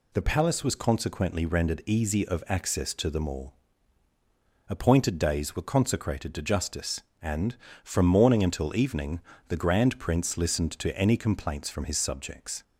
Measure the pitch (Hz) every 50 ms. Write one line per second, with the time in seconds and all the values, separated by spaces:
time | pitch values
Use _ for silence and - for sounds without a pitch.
0 | _ _ _ 104 - - - 147 160 170 - - - - - - - - 113 -
1 | - 92 - - 98 85 78 82 82 80 85 85 82 82 82 - - - 107 113
2 | 117 101 104 104 92 - 90 82 - - 98 87 - - - - 67 - - -
3 | - 80 73 78 78 73 67 67 65 65 _ _ _ _ _ _ _ _ _ _
4 | _ _ _ _ _ _ _ _ _ _ _ _ _ - 101 - - 120 131 139
5 | - 120 92 78 85 78 76 73 73 - - 92 85 - - 135 127 - - -
6 | - 82 73 71 - 80 - 80 76 - 104 90 - - - 73 - - - -
7 | _ _ _ _ - 78 76 78 92 117 - - - - - - _ - - 101
8 | 90 87 90 98 113 127 123 107 95 87 - - 80 76 - 107 131 135 - 78
9 | 71 71 82 85 _ - - - _ _ 87 80 87 87 87 104 120 127 123 -
10 | - - 82 85 85 - - 87 85 82 - - 85 78 - _ - 82 - -
11 | 98 104 120 113 - 113 98 - - 82 73 73 - - - - 71 69 73 -
12 | - - 67 67 - - - - _ - - - _ _ _